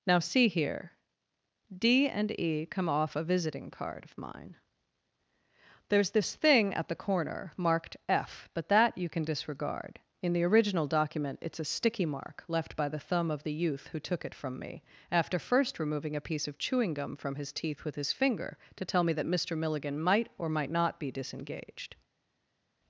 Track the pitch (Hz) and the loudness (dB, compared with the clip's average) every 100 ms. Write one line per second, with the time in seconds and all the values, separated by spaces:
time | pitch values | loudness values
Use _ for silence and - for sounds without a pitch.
0 | - 180 - 254 240 175 147 85 - _ | 4 2 4 4 4 4 0 -2 -8 _
1 | _ _ _ _ _ _ _ 185 233 254 | _ _ _ _ _ _ _ 0 4 4
2 | 285 - 208 - 165 156 160 - 180 151 | 4 0 -2 0 0 -2 -2 -2 0 0
3 | 156 - 165 180 160 135 - - 82 - | 0 -2 0 0 0 -6 -12 -8 -8 -8
4 | - - 62 - - 180 _ _ _ _ | -12 -12 -12 -12 -16 -20 _ _ _ _
5 | _ _ _ _ _ _ - - _ 202 | _ _ _ _ _ _ -20 -20 _ 2
6 | 196 220 202 - 311 262 202 - - 160 | 4 2 0 2 6 6 4 0 -4 -4
7 | - 185 147 - 175 - 170 165 - - | 0 0 0 -6 -8 -2 2 2 0 -12
8 | - 170 123 - - - - 208 233 - | 0 0 0 -12 -8 -8 4 4 6 0
9 | 175 170 156 151 - 147 143 - - - | -4 -2 -2 -4 -6 -6 -4 -4 -8 -14
10 | _ _ 175 175 175 220 208 185 147 156 | _ _ 0 2 6 6 6 2 2 2
11 | 151 156 143 131 165 - 151 - 233 220 | 2 0 -4 -4 -6 -6 -6 0 0 0
12 | 160 139 - - - 165 165 - 147 151 | -2 -2 -8 -14 -4 -2 -2 -4 -2 -4
13 | - 175 165 151 151 151 170 139 - 156 | -2 0 0 -2 -4 0 0 -2 -6 -8
14 | - 175 135 - 135 127 - - _ - | -4 -4 -4 -6 -8 -6 -8 -12 _ -20
15 | - 175 - 175 - 254 277 - 151 151 | 0 0 2 -4 2 2 2 -2 -2 -2
16 | 151 147 - 156 - 143 - 254 208 143 | -2 -4 -2 -4 -4 -6 -2 0 0 -2
17 | 143 143 143 139 143 - 160 147 151 147 | -6 -4 -4 -4 -6 -4 -4 -4 -6 -4
18 | 143 - 269 185 - - - - 185 185 | -4 0 0 0 -6 -10 -20 -10 0 2
19 | 170 160 156 175 - 160 160 151 143 143 | 2 2 0 0 -2 -2 -2 -2 -2 -2
20 | 170 208 226 - 160 156 143 170 170 - | 2 2 0 -6 -2 -2 0 0 0 -2
21 | 139 131 135 131 151 147 - - - - | -6 -6 -8 -10 -8 -10 -10 -14 -14 -16
22 | _ _ _ _ _ _ _ _ | _ _ _ _ _ _ _ _